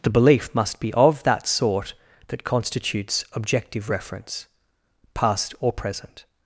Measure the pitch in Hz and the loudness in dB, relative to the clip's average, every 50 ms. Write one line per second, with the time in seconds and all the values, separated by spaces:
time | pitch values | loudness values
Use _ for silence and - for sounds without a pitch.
0 | - 127 110 120 120 143 147 113 - - - 123 104 - - _ - 110 - 117 | 0 4 4 6 8 8 6 6 2 -2 -2 -2 -2 -2 -4 _ -6 -2 4 6
1 | 131 156 156 135 - 139 113 - - - - - 131 110 95 98 98 - - _ | 6 6 6 4 0 0 0 0 -2 -4 -2 0 0 0 0 0 -4 -8 -16 _
2 | _ _ - _ - - - 139 - - 127 120 110 - - 120 - - - 104 | _ _ -20 _ -14 -12 -12 -10 -6 -2 -2 -2 -2 -2 -6 -6 -6 -4 -4 -4
3 | 101 - - - - _ - 120 110 - - 120 - _ - 113 104 123 139 92 | -4 -4 -6 -6 -6 _ -8 -6 -4 -2 -2 -2 -2 _ -8 -8 -4 -4 -4 -4
4 | - - 95 95 101 - - - - _ _ _ _ _ _ _ _ _ _ _ | -4 -10 -14 -14 -12 -12 -12 -14 -14 _ _ _ _ _ _ _ _ _ _ _
5 | _ _ _ - 120 110 104 101 - - - _ - 120 - - - 101 98 - | _ _ _ 0 0 0 0 0 -4 -8 -8 _ -2 -2 -2 -2 -8 -6 -8 -8
6 | - - _ - - _ _ _ _ | -14 -18 _ -20 -20 _ _ _ _